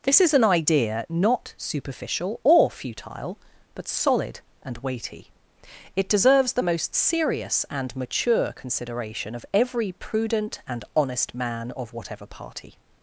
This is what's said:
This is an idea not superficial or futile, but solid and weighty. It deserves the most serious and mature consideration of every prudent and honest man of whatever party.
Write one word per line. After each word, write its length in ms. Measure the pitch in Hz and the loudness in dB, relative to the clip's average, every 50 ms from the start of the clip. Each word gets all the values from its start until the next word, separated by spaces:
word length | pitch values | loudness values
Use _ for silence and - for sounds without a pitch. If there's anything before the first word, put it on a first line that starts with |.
| - | 2
This 160 | 277 277 - | 4 6 6
is 140 | 370 320 - | 6 6 6
an 100 | 269 233 | 4 6
idea 640 | 208 180 170 156 175 165 143 120 107 107 113 - - | 6 4 2 4 4 4 4 4 2 -2 -4 -4 -2
not 440 | 165 170 185 220 254 - _ - - | -2 2 2 2 2 0 _ -16 -16
superficial 800 | - - - - 147 - - 127 - - - - - 175 196 233 - _ | -12 -10 -6 -6 -6 -6 -6 -10 -10 -8 -6 -6 -4 -4 -6 -6 2 _
or 280 | 254 339 320 175 - | 6 8 8 6 4
futile, 680 | - - - 123 113 - - - - - - 156 208 _ - - _ _ _ _ _ | 0 -8 -10 -8 -8 -8 -12 -12 -10 -8 -8 -8 -8 _ -16 -20 _ _ _ _ _
but 120 | - - | -12 -8
solid 520 | - - - - 302 262 196 120 - - - _ _ _ _ - | -6 -4 0 2 2 2 2 0 -4 -8 -14 _ _ _ _ -12
and 160 | 135 120 117 | -10 -10 -6
weighty. 480 | 120 135 131 117 - - - 82 - - _ _ _ _ _ _ - - - - - - _ | -4 -4 -4 -4 -8 -10 -12 -14 -16 -20 _ _ _ _ _ _ -20 -20 -20 -20 -20 -4 _
It 140 | - 190 - | -2 0 2
deserves 440 | 214 196 208 254 269 269 262 247 - | 2 4 6 6 6 6 4 2 0
the 100 | - 180 | 0 0
most 320 | 175 170 165 - - - | 0 0 0 -2 -4 -2
serious 720 | - - - - 330 320 269 170 120 98 87 - - - - | -2 0 0 0 0 0 0 0 -2 -2 -2 -4 -4 -4 -4
and 260 | 151 139 131 127 - | -4 -4 -4 -4 -4
mature 560 | 131 127 - - - - 240 233 196 139 107 - | -6 -6 -4 -4 -2 2 2 2 2 2 0 -4
consideration 840 | - - 127 - - 123 123 120 120 113 107 110 - - 110 117 | -8 -8 -6 -6 -6 -6 -6 -4 -6 -6 -6 -8 -8 -8 -6 -8
of 100 | 120 - _ - | -8 -6 _ 2
every 380 | 202 254 247 - 240 220 196 | 2 2 2 0 -2 -2 -2
prudent 680 | 180 _ - - - 220 226 214 233 214 214 202 - - - | -4 _ -8 -2 0 0 0 2 0 0 -2 -4 -8 -12 -8
and 160 | - 123 117 - - _ | -8 -6 -6 -8 0 _
honest 400 | 156 143 131 127 - - - - | 0 0 2 -2 -4 -4 -4 -4
man 360 | 127 123 120 117 113 117 120 - | -4 -4 -4 -4 -4 -6 -6 -6
of 180 | - 123 - - | -8 -8 -8 -8
whatever 320 | 117 107 - 107 - 104 | -10 -8 -8 -10 -10 -10
party. 520 | - - - 110 117 - - - - - _ _ _ _ _ | -14 -12 -12 -12 -12 -12 -14 -16 -16 -20 _ _ _ _ _